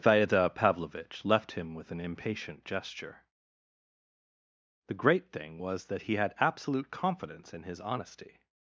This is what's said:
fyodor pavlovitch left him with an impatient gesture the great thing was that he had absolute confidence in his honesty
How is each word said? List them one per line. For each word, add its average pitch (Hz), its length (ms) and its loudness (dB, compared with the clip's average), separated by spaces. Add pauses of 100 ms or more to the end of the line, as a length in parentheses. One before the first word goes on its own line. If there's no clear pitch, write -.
fyodor 104 480 6
pavlovitch 85 720 0
left 107 280 4
him 82 240 -8
with 80 160 -12
an 85 100 -6
impatient 87 640 -6
gesture - 640 -8 (1600)
the - 60 -4
great 135 360 2
thing 80 320 -10
was 92 280 -4
that 95 160 -6
he 110 120 0
had 101 240 0
absolute 139 520 0
confidence 92 640 -6
in 85 100 -12
his 87 180 -10
honesty - 580 -8 (240)